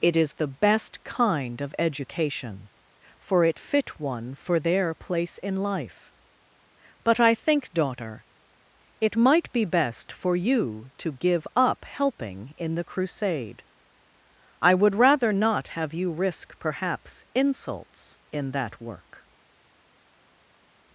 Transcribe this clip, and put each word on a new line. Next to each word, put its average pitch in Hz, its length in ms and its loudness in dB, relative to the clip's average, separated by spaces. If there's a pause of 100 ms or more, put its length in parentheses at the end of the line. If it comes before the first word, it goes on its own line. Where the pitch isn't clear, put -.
It 170 160 2
is 160 160 2
the 151 140 -2
best 208 560 0
kind 143 580 -2
of 143 160 -6
education, 143 920 -4 (500)
for 175 260 2
it 160 140 0
fit - 400 -2
one 127 340 -4
for 170 260 0
their 165 360 0
place 170 420 -4
in 196 200 -4
life: 190 540 -6 (920)
but 226 160 2
I 226 160 6
think, - 360 0
daughter, 123 540 -2 (760)
it 220 160 0
might 262 360 2
be 233 120 0
best 160 480 -2
for 180 240 0
you 170 640 0
to 165 140 -4
give 165 440 0
up 247 300 2
helping 117 720 -4
in 165 160 -4
the 170 100 -2
crusade. 175 800 -4 (960)
I 180 140 6
would 196 220 4
rather 247 360 4
not 202 380 0
have 156 240 -4
you 175 180 -2
risk 170 460 -4
perhaps - 680 -6 (120)
insults 247 840 -2 (140)
in 139 200 -4
that 131 300 -4
work." 110 460 -14 (1700)